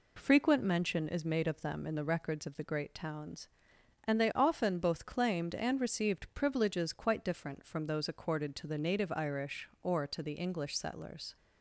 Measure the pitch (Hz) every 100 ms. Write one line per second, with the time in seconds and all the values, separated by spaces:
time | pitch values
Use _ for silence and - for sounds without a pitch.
0 | _ - - 277 - 285 190 175 175 170
1 | 156 170 160 160 160 151 151 151 151 156
2 | 147 165 - 156 - 139 147 151 143 -
3 | 160 151 151 - - _ _ - _ _
4 | - 220 226 - 285 - 214 180 170 165
5 | - - 240 175 170 - 233 269 247 -
6 | 214 185 - - 285 262 208 175 165 -
7 | 233 220 - 170 147 139 - 165 151 156
8 | 147 - - 156 147 139 147 151 160 196
9 | 185 156 151 139 139 - - _ 180 175
10 | 143 - 151 147 180 170 143 - - -
11 | - - - - _ _